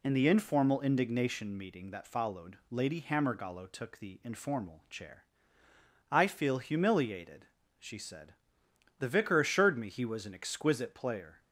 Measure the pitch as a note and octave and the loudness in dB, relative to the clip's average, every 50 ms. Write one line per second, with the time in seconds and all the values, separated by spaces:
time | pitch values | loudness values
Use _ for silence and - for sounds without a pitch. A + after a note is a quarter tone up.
0 | - C#3 C3+ C3 C3 D3+ F#3+ A3 - - D3+ C#3+ C3+ C3+ C#3 C3+ C#3 C3+ C#3 B2+ | 2 2 4 4 6 6 6 6 4 2 2 4 4 4 4 2 2 2 2 2
1 | B2+ A2+ A#2 B2 B2 B2 - - A2 G#2 G2+ G2 F#2+ F#2 F2 F#2 F#2 G2 F#2+ G2 | 2 0 0 0 0 0 -2 -4 -6 -8 -8 -8 -8 -10 -12 -12 -12 -10 -12 -12
2 | - - - B2 A2+ A2 G2 F2+ E2+ F#2 G2 - _ _ A#2+ A#2+ B2+ C#3 D#3+ E3+ | -12 -6 -4 -2 -2 -2 -4 -8 -12 -16 -16 -18 _ _ -2 0 0 0 0 -4
3 | - - D3 D3+ D3 C3 A2+ F#2+ G2+ F#2 F2+ F2+ F#2 F#2+ - - A#2+ - - - | -4 0 0 2 2 0 -2 -4 -8 -8 -8 -10 -12 -14 -12 -12 -12 -12 -12 -14
4 | A2 G2 F#2+ - _ A#2+ A2+ - - C#3+ C#3+ B2+ G2+ F2 D#2+ D#2+ _ _ - - | -14 -14 -14 -14 _ -12 -12 -10 -6 -4 -4 -4 -6 -8 -12 -20 _ _ -16 -14
5 | F2+ D2+ - - _ _ _ _ _ _ _ _ _ _ _ _ _ _ _ _ | -14 -16 -18 -20 _ _ _ _ _ _ _ _ _ _ _ _ _ _ _ _
6 | _ _ C#3 D3+ F#3 G3+ - - D#3 C#3 C3 C3 - - D3+ D#3+ F3+ A3 A3+ F3 | _ _ 4 4 4 4 2 0 0 0 0 0 -2 -2 0 2 4 4 4 4
7 | C3 A2 G2+ F2+ E2+ - C#2+ - - _ _ _ _ _ _ _ - - A#2 G2 | 2 0 -4 -8 -10 -14 -18 -20 -20 _ _ _ _ _ _ _ -16 -14 -12 -12
8 | - - F#2+ D#2+ D#2 D#2 - _ _ _ _ _ _ _ _ _ _ _ _ _ | -12 -14 -14 -16 -18 -20 -20 _ _ _ _ _ _ _ _ _ _ _ _ _
9 | C#3 B2 C3+ G3+ A3 - - D#3 D3 - - - G3 G3+ D#3 A#2 A2+ G2 - - | -6 0 0 0 2 4 4 4 4 4 4 6 4 4 4 2 -6 -8 -4 -4
10 | B2 A2+ A2+ A2+ G2 G#2 F#2 F2+ - - - - - D3+ D3 A#2 B2+ G#2 _ - | -4 -4 -4 -6 -8 -12 -14 -12 -10 -10 -8 0 2 2 2 2 -2 -8 _ -6
11 | - B2+ A2+ G2 E2+ D#2 - _ _ _ | -4 -4 -4 -4 -8 -14 -20 _ _ _